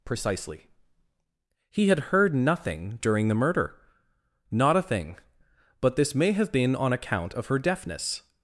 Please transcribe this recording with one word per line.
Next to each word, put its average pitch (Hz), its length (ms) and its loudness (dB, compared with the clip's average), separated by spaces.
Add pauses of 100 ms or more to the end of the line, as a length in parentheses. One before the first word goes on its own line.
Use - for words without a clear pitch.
"Precisely." - 680 -6 (960)
"He 208 200 2
had 147 200 2
heard 190 240 4
nothing 117 680 -2
during 107 260 2
the 107 80 2
murder?" 139 440 -2 (720)
"Not 135 260 4
a 185 60 2
thing. 85 360 -6 (640)
But 127 160 2
this 143 200 0
may 165 160 4
have 208 220 0
been 127 220 2
on 127 200 0
account 90 400 -4
of 120 140 -6
her 135 100 2
deafness." 135 640 -6 (220)